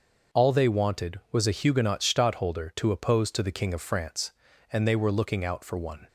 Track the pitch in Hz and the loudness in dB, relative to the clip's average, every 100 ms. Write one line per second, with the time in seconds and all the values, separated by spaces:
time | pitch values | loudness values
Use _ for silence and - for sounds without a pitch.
0 | _ _ _ 120 131 135 127 101 101 101 | _ _ _ 4 4 6 4 4 0 0
1 | 87 95 _ 120 107 92 147 131 110 98 | -6 -8 _ 0 0 2 2 2 0 0
2 | - - 120 - 90 85 80 - 113 95 | 0 2 0 0 -4 -4 -8 -2 -2 0
3 | - 113 107 - 98 - 101 85 - 95 | 2 2 0 -2 -4 -2 -4 -4 -4 -4
4 | 80 - - _ _ _ _ 110 107 113 | -4 -8 -10 _ _ _ _ 0 2 2
5 | 107 101 110 101 87 87 - 90 80 73 | 2 0 0 -2 -2 -6 -6 -8 -8 -10
6 | - | -16